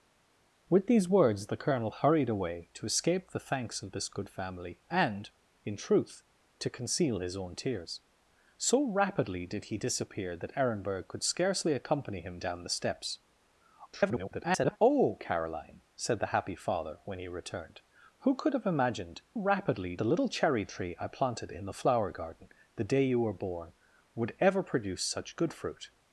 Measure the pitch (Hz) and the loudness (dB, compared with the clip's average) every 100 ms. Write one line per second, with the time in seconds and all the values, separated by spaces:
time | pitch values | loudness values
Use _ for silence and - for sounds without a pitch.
0 | _ _ _ _ _ _ _ 175 196 233 | _ _ _ _ _ _ _ 4 6 4
1 | 180 190 131 104 104 110 - 131 110 - | 6 6 6 4 -4 -2 0 0 0 2
2 | 139 160 120 107 87 85 85 - 110 - | 4 6 4 0 -2 -4 -10 -10 -2 0
3 | - 185 - - - 135 113 - 98 98 | 2 0 -2 -10 -4 -4 -4 -8 -8 -6
4 | - - 98 - 92 92 87 87 _ 175 | -6 -6 -8 -6 -6 -6 -10 -12 _ 0
5 | 151 101 104 _ _ _ - 104 - 202 | 2 0 -10 _ _ _ -8 -8 2 2
6 | 117 - _ _ _ _ 123 - 120 - | 2 -10 _ _ _ _ -6 -6 -4 2
7 | 160 101 90 95 92 90 135 110 82 - | 2 2 -2 -4 -8 -6 -4 -4 -8 -14
8 | _ _ _ _ _ _ - 262 285 190 | _ _ _ _ _ _ 2 4 4 2
9 | 196 - 120 90 87 104 - 110 127 - | 2 2 0 -2 -4 -6 -4 -4 -2 -2
10 | 117 - 92 87 - - 131 107 98 95 | -4 -4 -6 -6 -6 0 0 0 -2 -4
11 | - - - - 185 190 175 131 - 147 | -4 -4 -4 0 0 2 0 0 0 -2
12 | 120 95 87 87 92 87 87 - 98 - | -2 -8 -8 -6 -6 -6 -6 -2 -2 -2
13 | - - _ _ _ _ _ _ - - | -8 -10 _ _ _ _ _ _ -20 -2
14 | 196 - 92 - 170 180 131 - 240 294 | 0 0 -4 -6 0 2 2 4 4 6
15 | 151 98 - 85 82 78 73 - _ - | 2 0 -2 -2 0 -6 -10 -20 _ -8
16 | - 113 - 107 95 - - 90 80 76 | -2 -2 2 0 0 -6 -2 0 -2 -8
17 | - 92 90 87 - 98 78 - _ - | -10 -8 -6 -8 -6 -8 -8 -18 _ -20
18 | - _ 254 262 311 262 208 156 127 107 | -20 _ 0 2 0 0 0 2 2 0
19 | 85 85 _ 233 190 196 - 113 90 90 | -8 -12 _ -4 0 2 2 -2 -4 0
20 | 110 175 262 - 175 120 92 - 90 85 | 2 2 0 2 2 2 0 -6 -6 -6
21 | - - 131 113 104 87 98 101 147 120 | -10 -2 -2 -2 -8 -8 -8 0 2 4
22 | 95 - 82 - - - _ - 107 139 | 2 -4 -10 -10 -20 -20 _ -6 2 4
23 | 135 120 113 98 101 87 85 _ _ _ | 4 4 2 -2 -4 -6 -8 _ _ _
24 | _ - 117 - 196 190 - 135 101 90 | _ -4 -4 4 2 4 -2 -2 -2 -4
25 | - 104 - - 170 - 85 - - _ | -4 -6 -8 -2 -2 -2 -8 -8 -18 _
26 | _ | _